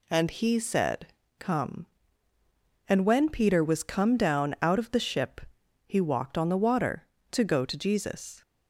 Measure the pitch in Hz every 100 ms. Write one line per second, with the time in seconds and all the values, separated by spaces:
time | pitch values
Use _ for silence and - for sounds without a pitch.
0 | _ 165 165 - 226 233 - 147 76 -
1 | - _ _ _ - 156 127 - 170 _
2 | _ _ _ _ _ _ _ _ - 196
3 | 190 240 302 - 208 180 156 160 - -
4 | 208 247 185 143 143 - 160 196 226 240
5 | - - 127 - - _ _ _ _ 196
6 | 165 123 139 - 160 190 220 247 139 -
7 | _ _ _ - 214 147 131 143 196 208
8 | - - - - _ _